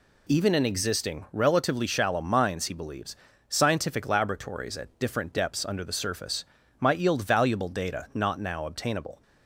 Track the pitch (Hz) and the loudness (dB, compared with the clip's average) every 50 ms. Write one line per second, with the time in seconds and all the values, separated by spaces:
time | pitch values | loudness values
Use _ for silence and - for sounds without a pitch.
0 | _ _ _ _ _ - 143 160 180 214 180 151 131 117 98 92 101 113 107 - | _ _ _ _ _ 2 2 4 4 4 4 4 2 2 0 0 0 0 0 0
1 | - 98 80 76 - - - 107 117 143 165 175 - - 139 120 123 - - - | -2 -4 -6 -6 -10 -8 -2 4 4 6 4 4 2 0 0 0 -2 -2 0 0
2 | 113 98 90 85 80 87 110 127 123 104 87 82 - - 90 80 82 76 71 65 | 0 2 0 0 0 2 2 4 4 2 0 -4 -6 -6 -6 -8 -8 -10 -10 -10
3 | 57 - - _ - _ _ _ _ _ - - 147 147 160 156 - 160 - 113 | -12 -14 -16 _ -20 _ _ _ _ _ 2 4 4 4 4 2 0 -2 -4 -4
4 | 101 101 104 104 110 98 98 - - - 87 - 65 - - 78 60 - _ _ | -2 2 2 2 2 0 -2 -6 -6 -10 -8 -8 -8 -8 -8 -10 -10 -12 _ _
5 | 123 117 - 117 87 85 - 107 95 82 - - - - 101 92 90 85 87 - | -4 -2 -2 -4 -6 -2 -2 -2 -2 0 -2 -6 -6 -4 -4 -6 -6 -6 -6 -4
6 | - 98 90 - - - - - - _ _ _ _ _ _ _ 123 131 156 170 | -4 -4 -6 -6 -6 -6 -6 -8 -8 _ _ _ _ _ _ _ 2 2 2 4
7 | 175 180 165 127 101 92 110 110 127 131 113 98 95 87 90 98 92 90 85 60 | 2 2 2 2 2 4 4 6 6 4 2 0 -2 -4 -2 -2 -2 -2 -4 -6
8 | - - _ 107 104 101 82 76 104 92 85 80 78 78 85 - - 117 110 92 | -10 -6 _ 0 0 0 0 -2 -4 -4 -4 -4 -4 -6 -6 -4 -4 -4 -4 -4
9 | 78 - - _ _ _ _ _ _ | -6 -8 -14 _ _ _ _ _ _